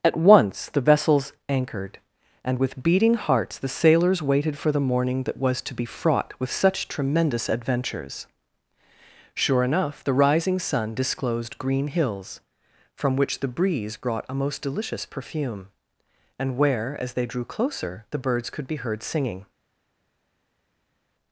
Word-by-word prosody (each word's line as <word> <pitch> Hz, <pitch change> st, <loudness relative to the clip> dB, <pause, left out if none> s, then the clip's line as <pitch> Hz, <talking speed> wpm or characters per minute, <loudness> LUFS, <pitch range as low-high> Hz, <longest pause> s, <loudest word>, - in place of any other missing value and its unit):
At 165 Hz, -, +3 dB
once 170 Hz, -, +7 dB
the 145 Hz, -, 0 dB
vessels 150 Hz, 0 st, +4 dB, 0.2 s
anchored, 125 Hz, -8 st, -4 dB, 0.4 s
and 130 Hz, 0 st, -1 dB
with 130 Hz, 0 st, -2 dB
beating 190 Hz, -, +4 dB
hearts 130 Hz, -, 0 dB
the 135 Hz, -1 st, -5 dB
sailors 170 Hz, +2 st, +5 dB
waited 145 Hz, +1 st, +1 dB
for 155 Hz, 0 st, 0 dB
the 145 Hz, -, 0 dB
morning 125 Hz, -1 st, 0 dB
that -, -, -4 dB
was 130 Hz, -1 st, 0 dB
to 130 Hz, -, -7 dB
be 120 Hz, -, -3 dB
fraught 155 Hz, +5 st, -1 dB
with 130 Hz, 0 st, -3 dB
such 190 Hz, 0 st, +2 dB
tremendous 140 Hz, -3 st, 0 dB
adventures. 120 Hz, -, -3 dB, 1.1 s
Sure 125 Hz, -2 st, +2 dB
enough 145 Hz, +2 st, -1 dB
the 135 Hz, -, +1 dB
rising 160 Hz, +7 st, +3 dB
sun 110 Hz, -8 st, -2 dB
disclosed 120 Hz, -2 st, -3 dB
green 135 Hz, +2 st, -1 dB
hills 120 Hz, -, -3 dB, 0.6 s
from 135 Hz, -1 st, 0 dB
which 140 Hz, -, 0 dB
the 135 Hz, -, -1 dB
breeze 125 Hz, -, -2 dB
brought 115 Hz, -4 st, -4 dB
a 130 Hz, -, -6 dB
most 140 Hz, +1 st, -2 dB
delicious 145 Hz, +11 st, -4 dB
perfume 130 Hz, -, -6 dB, 0.7 s
and 135 Hz, -2 st, -2 dB
where, 135 Hz, -2 st, +1 dB
as 125 Hz, 0 st, -6 dB
they 125 Hz, -1 st, -1 dB
drew 120 Hz, +1 st, -5 dB
closer, 115 Hz, -, -4 dB
the 150 Hz, -, -3 dB
birds 125 Hz, -2 st, -2 dB
could 135 Hz, -1 st, -9 dB
be 155 Hz, -, -3 dB
heard 115 Hz, -4 st, -5 dB
singing. 125 Hz, -, -3 dB
135 Hz, 150 wpm, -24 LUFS, 125-150 Hz, 1.1 s, once